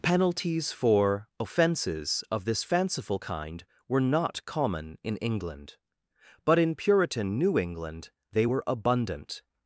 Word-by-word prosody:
Penalties 175 -3 +1
for 100 -3 +3
"offences" 165 - +1
of 110 -4 -3
this 115 -2 0
fanciful 175 - -1
kind 80 +1 -8 0.2
were 135 +2 +2
not 150 +6 +1
common 80 - -3
in 110 -2 -4
England; 85 -11 -6 0.7
but 160 +2 +6
in 165 -1 +4
Puritan 145 - +2
New 190 +6 +3
England 80 -2 -5 0.2
they 110 +1 +3
were 120 +3 +1
abundant. 120 - -1
115 Hz, 125 wpm, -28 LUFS, -, 0.7 s, but